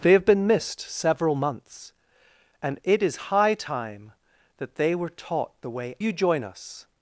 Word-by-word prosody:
They 175 - +8
have 195 -1 +6
been 200 -1 +5
missed 225 -2 0
several 160 -2 +1
months, 140 -4 -6 0.7
and 140 -1 -4
it 205 +3 +4
is - - -2
high 205 +2 +4
time 110 - -8 0.4
that - - -10
they 155 +3 +1
were 175 -1 -4
taught 165 -1 -5
the 125 - -10
way 125 +1 -8
you 220 +2 -1
join 170 -7 +1
us 95 -4 -14
165 Hz, 170 wpm, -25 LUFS, 130-195 Hz, 0.7 s, They